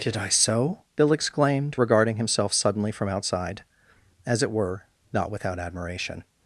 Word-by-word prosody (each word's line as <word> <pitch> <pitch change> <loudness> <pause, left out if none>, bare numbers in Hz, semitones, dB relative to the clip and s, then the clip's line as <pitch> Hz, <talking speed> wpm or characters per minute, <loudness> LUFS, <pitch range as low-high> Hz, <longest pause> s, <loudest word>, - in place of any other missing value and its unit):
"Did 115 -3 -2
I 100 -2 -4
so?" 125 - +4
Bill 150 0 +4
exclaimed, 145 -1 +1
regarding 115 -3 +4
himself 105 -3 0
suddenly 105 +1 +2
from 105 -2 -5
outside, 90 -2 -4 0.6
as 120 -2 +1
it - - +1
were, 100 -3 -3 0.3
not - - -2
without 95 -3 -6
admiration. 90 0 -7
110 Hz, 150 wpm, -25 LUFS, 95-120 Hz, 0.6 s, so